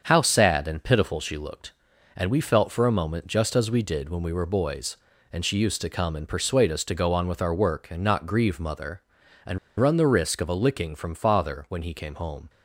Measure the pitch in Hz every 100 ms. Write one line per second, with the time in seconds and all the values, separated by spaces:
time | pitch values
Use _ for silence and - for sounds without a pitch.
0 | - 165 - - 101 76 76 78 - 120
1 | 92 80 - 76 73 - - _ _ _
2 | _ - 92 139 - 110 - - 120 104
3 | 80 82 - 107 113 127 110 120 107 76
4 | 71 87 85 87 85 98 80 69 - -
5 | _ _ _ 87 - 101 107 - - -
6 | 87 76 78 90 - 131 101 78 - 87
7 | 87 87 90 85 87 85 101 78 - 85
8 | 101 101 85 107 113 85 80 73 71 92
9 | _ _ _ - - 92 _ - 135 165
10 | 151 110 80 - 82 87 131 - 82 76
11 | 85 82 113 104 78 73 - 90 85 80
12 | 78 73 82 73 71 _